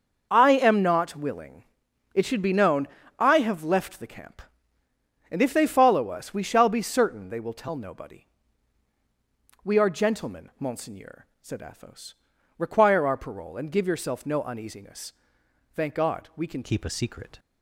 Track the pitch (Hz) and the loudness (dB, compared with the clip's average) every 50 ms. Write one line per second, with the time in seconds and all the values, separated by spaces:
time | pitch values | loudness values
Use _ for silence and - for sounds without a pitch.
0 | _ _ _ _ _ _ 196 226 247 277 277 262 254 226 220 208 190 175 170 165 | _ _ _ _ _ _ 4 6 6 6 6 6 6 4 4 4 4 4 2 2
1 | 170 175 - 147 147 139 104 85 78 67 65 78 _ _ _ _ _ _ _ _ | 0 -2 -8 -8 -6 -6 -6 -8 -12 -16 -20 -20 _ _ _ _ _ _ _ _
2 | _ _ _ 190 185 - 269 208 180 196 185 202 208 175 147 143 139 - - _ | _ _ _ -2 0 0 -2 -2 0 0 2 4 4 4 4 2 -2 -6 -10 _
3 | _ - _ - 220 262 311 320 233 220 208 160 156 156 185 190 - - - - | _ -20 _ 0 2 4 4 4 2 0 -4 -4 -2 0 0 0 0 -4 -14 -16
4 | - - - - 78 - _ - - _ _ _ _ _ _ _ _ _ _ _ | -16 -16 -16 -20 -20 -20 _ -20 -20 _ _ _ _ _ _ _ _ _ _ _
5 | _ _ _ _ _ _ - 175 254 262 - 311 311 - - 262 262 254 208 147 | _ _ _ _ _ _ 0 0 0 2 4 2 2 2 4 6 6 6 6 4
6 | 117 98 87 - - - - 202 196 - - 226 240 220 202 233 185 - - 254 | 0 -2 -8 -10 -12 -8 -6 -6 -6 0 4 4 4 4 2 -2 -4 -2 0 0
7 | 233 180 123 107 95 92 107 117 110 117 113 - - 160 165 139 107 92 82 - | 0 0 0 -10 -12 -10 -10 -8 -8 -8 -10 -10 -10 -10 -10 -10 -10 -14 -14 -16
8 | - 73 - - _ _ _ _ _ _ _ _ _ _ _ _ _ _ _ _ | -18 -20 -20 -20 _ _ _ _ _ _ _ _ _ _ _ _ _ _ _ _
9 | _ _ _ _ _ _ _ _ _ _ _ _ _ 185 208 208 214 196 156 - | _ _ _ _ _ _ _ _ _ _ _ _ _ 0 2 4 2 2 0 0
10 | 208 214 220 - - 123 92 82 92 98 _ _ 139 131 117 - - 127 101 95 | 0 0 0 -2 -6 -10 -12 -12 -18 -20 _ _ -6 -6 -6 -8 -12 -14 -16 -16
11 | - - - - _ _ _ _ _ - 143 107 - 73 - _ - - - - | -16 -18 -20 -20 _ _ _ _ _ -14 -14 -12 -12 -16 -18 _ -20 -20 -20 -20
12 | - - - _ _ _ _ _ _ _ _ - 165 - - 220 214 208 196 180 | -20 -20 -20 _ _ _ _ _ _ _ _ -10 -10 -2 4 4 6 6 6 4
13 | 147 139 135 127 - 147 104 98 82 82 85 110 147 156 143 196 185 185 170 - | 2 0 -2 -2 -6 -14 -14 -12 -14 -12 -10 -10 -10 -2 -2 -2 0 0 -4 -4
14 | - 156 127 - - 143 151 147 - 123 123 113 110 110 - 101 98 - - - | -4 -6 -8 -6 -6 -4 -4 -4 -4 -6 -10 -10 -12 -12 -14 -16 -20 -20 -18 -18
15 | - - _ _ _ _ _ _ _ _ _ _ _ _ _ - 160 147 143 - | -18 -18 _ _ _ _ _ _ _ _ _ _ _ _ _ -6 -6 -4 -2 -2
16 | 156 160 117 - - - _ - 165 165 - 135 117 - 113 101 - - - - | -2 -2 -2 -4 -10 -18 _ -10 -8 -8 -8 -10 -4 -2 -4 -2 -2 -6 -6 -6
17 | - - - - - - - - _ _ _ _ | -6 -6 -6 -14 -16 -16 -18 -20 _ _ _ _